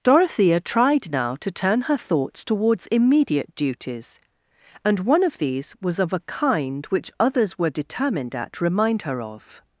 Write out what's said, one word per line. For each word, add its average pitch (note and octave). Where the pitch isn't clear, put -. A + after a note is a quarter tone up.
Dorothea B3
tried B3
now B2+
to F#3
turn G3
her C#4+
thoughts -
towards A3
immediate A#3+
duties, B2
and G#3
one C#4
of F4+
these C3+
was F3+
of F3+
a F3+
kind D3
which -
others G#3+
were E3
determined D3+
at -
remind G#3
her C3
of. G#2+